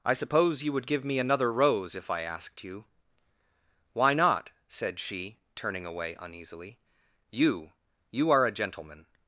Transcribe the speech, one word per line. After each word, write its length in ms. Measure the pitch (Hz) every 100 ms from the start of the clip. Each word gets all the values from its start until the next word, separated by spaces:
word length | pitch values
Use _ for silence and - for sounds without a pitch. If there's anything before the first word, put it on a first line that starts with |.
"I 100 | -
suppose 500 | 127 131 151 175 143
you 100 | 147
would 140 | 139 123
give 180 | 147
me 140 | 135 135
another 340 | 127 139 120
rose, 400 | 117 143 110 92
if 140 | 95 -
I 120 | 85
asked 420 | 82 82 - -
you." 220 | 95 98 - _ _ _ _ _ _ _ _ _ _
"Why 200 | - 135
not?" 360 | 147 175 95 - _ _
said 320 | - 104 90
she, 380 | - 95 92 107 _
turning 320 | - 110 95
away 300 | 87 85 82 -
uneasily. 600 | 87 85 82 85 92 120 _ _ _ _ _
"You? 440 | 110 156 92 78 _ _ _ _
You 200 | 120 160
are 140 | 139
a 60 | 123
gentleman." 560 | 104 101 - 78 78 80 _